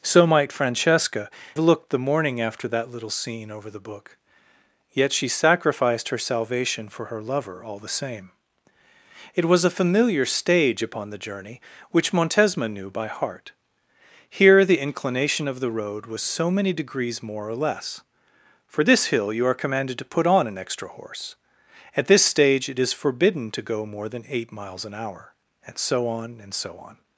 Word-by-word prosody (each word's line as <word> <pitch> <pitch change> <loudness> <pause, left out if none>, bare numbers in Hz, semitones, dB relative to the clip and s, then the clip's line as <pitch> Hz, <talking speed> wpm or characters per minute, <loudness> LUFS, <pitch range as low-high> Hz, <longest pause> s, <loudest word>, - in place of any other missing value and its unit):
So 175 -1 +7
might 155 -4 +3
Francesca 140 -4 +1 0.3
looked 165 0 +3
the - - 0
morning 140 -1 0
after 110 -1 -4
that 115 +1 -4
little 115 -3 -11
scene 110 0 -6
over 105 0 -13
the 105 -2 -16
book; 105 -2 -16 0.8
yet 135 +1 +2
she 135 - +1
sacrificed 145 -6 +2
her - - -3
salvation 120 -2 -3
for 100 - -12
her 110 -2 -9
lover 110 -6 -6
all 105 -3 -12
the 105 +1 -17
same. 115 -8 -6 1.1
It 180 - +1
was 175 +1 +5
a 180 -1 +1
familiar 190 - +3
stage 155 -1 +2
upon 110 -2 -7
the 105 - -12
journey 100 +4 -12 0.3
which 170 +3 +1
Montesma 175 - +2
knew 100 -2 -11
by 110 +2 -6
heart. - - -8 0.8
Here 195 0 +8
the 185 -5 +3
inclination 140 +1 -2
of 130 -2 -6
the 130 -2 -2
road 105 -1 -7
was 110 -2 -7
so 165 +1 -1
many 195 0 +1
degrees 130 -7 -6
more 105 -2 -9
or 110 +1 -7
less; 155 +3 -4 0.7
for - - 0
this - - +6
hill 105 +1 -1
you 120 +2 -1
are 130 0 0
commanded 135 -3 -3
to - - -8
put 170 0 -1
on 185 -7 +5
an 105 -3 -9
extra 95 - -8
horse; - - -12 0.6
at - - -1
this 195 0 +8
stage 135 -3 +4
it 130 - -11
is 130 -1 +1
forbidden 145 - 0
to - - -6
go 110 -2 -5
more 105 0 -9
than 120 0 -11
eight 120 -4 -5
miles 100 -1 -11
an 105 - -13
hour, 105 -6 -11 0.3
and - - -17
so 120 -1 0
on, 115 0 -8
and 100 -1 -16
so - - -6
on. - - -20
125 Hz, 180 wpm, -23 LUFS, 110-155 Hz, 1.1 s, Here